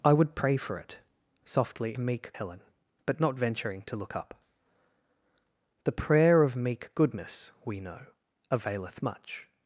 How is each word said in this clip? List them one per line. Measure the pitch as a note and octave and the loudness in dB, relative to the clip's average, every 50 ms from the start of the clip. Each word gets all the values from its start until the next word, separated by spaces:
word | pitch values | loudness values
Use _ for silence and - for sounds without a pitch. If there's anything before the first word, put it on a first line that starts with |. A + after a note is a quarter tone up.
| - | 8
"I | D3 D3 | 6 6
would | D3+ E3 D3+ - | 6 4 2 0
pray | - - C3+ C#3 | -2 0 0 0
for | C3+ - - G2 F2 | 0 -2 -6 -10 -10
it," | - - - - _ _ _ _ _ _ _ _ _ | -10 -16 -20 -20 _ _ _ _ _ _ _ _ _
softly | - - C#3 B2 - - - A#2+ A2+ A2+ | -2 0 0 0 0 -4 -6 -6 -6 -4
meek | B2 B2 B2 B2 A#2+ - - | -4 -2 -2 -4 -4 -8 -16
Helen, | - - G#2 F2+ F2+ - _ _ _ _ _ _ _ _ _ | -12 -10 -10 -10 -10 -16 _ _ _ _ _ _ _ _ _
but | - C3+ - | -4 -2 0
not | D#3+ D3+ C3 | 0 -2 0
venturing | C3 B2 A#2 A2+ - - A2 F#2+ F#2+ G2 | 0 -2 -2 -2 -4 -6 -8 -8 -8 -10
to | - - | -10 -8
look | G#2+ G2 - - | -8 -8 -6 -8
up. | F2+ - _ - _ _ _ _ _ _ _ _ _ _ _ _ _ _ _ _ _ _ _ _ _ _ _ _ _ _ _ _ _ _ | -8 -8 _ -18 _ _ _ _ _ _ _ _ _ _ _ _ _ _ _ _ _ _ _ _ _ _ _ _ _ _ _ _ _ _
"The | - | -4
prayer | - - - - D3+ D3+ D#3+ E3+ E3+ E3 | -4 -4 2 4 6 6 8 8 8 6
of | D3+ C3+ A#2+ | 6 4 2
meek | B2 B2 B2 A#2+ - - - _ | -2 -4 -4 -4 -6 -10 -10 _
goodness, | - D#3 D3 - G2 F2 - - - - - _ _ _ | 0 0 0 0 -8 -10 -10 -10 -12 -12 -14 _ _ _
we | A#2+ G#2 G2 | -8 -8 -8
know, | F#2+ F2+ E2 - C3+ - _ _ _ _ _ _ _ _ | -10 -12 -12 -14 -18 -20 _ _ _ _ _ _ _ _
'availeth | C3+ A#2 - G#2+ G2+ G2+ F#2 F2 - - - | -4 -2 -2 -4 -6 -6 -8 -10 -10 -6 -6
much.' | A#2+ - - _ - - - - _ _ _ _ | -6 -6 -6 _ -16 -16 -16 -16 _ _ _ _